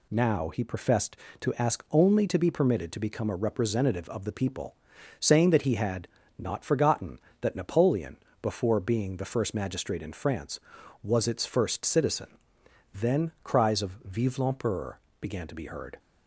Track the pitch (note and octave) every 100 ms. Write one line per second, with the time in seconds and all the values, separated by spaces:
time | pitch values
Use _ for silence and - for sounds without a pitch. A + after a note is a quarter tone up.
0 | _ G#2+ A#2+ G2 D#2+ - A#2+ G#2+ - A2+
1 | - - - - - - A#2+ - - D3+
2 | F#3 G#3 G3+ E3+ E3+ - C3+ A2+ E2+ -
3 | G#2+ - G#2+ F#2 F#2+ - A2+ A2 C#3 F2+
4 | D#2+ - G2 - C3 - - _ _ -
5 | - - - D3+ F3 E3 C#3 G#2 G#2 F#2
6 | - _ _ - G#2+ - - C#3 D3 -
7 | F2+ B1 - _ A#2 F#2+ F2 D#3+ F3+ G#2+
8 | C#2 - _ _ G#2+ - A#2+ A2 G2 A#2
9 | F#2+ F#2 G2 A#2+ G#2 A2 G2 F2+ - F2
10 | D2+ - D3 A2 C#2+ - - - - -
11 | G2 A#2 A#2 A2+ - B2+ G#2 - - E3
12 | C#3 - - - _ _ _ _ _ F#2+
13 | A#2 C#3+ E3 _ - C3 A2 G#2+ G2 F#2+
14 | G2 F#2+ B2+ B2+ C3 C3 A#2+ F2+ B1+ -
15 | _ _ G2+ F#2+ D#2+ D#2+ D#2 C#2+ B1+ -
16 | _ _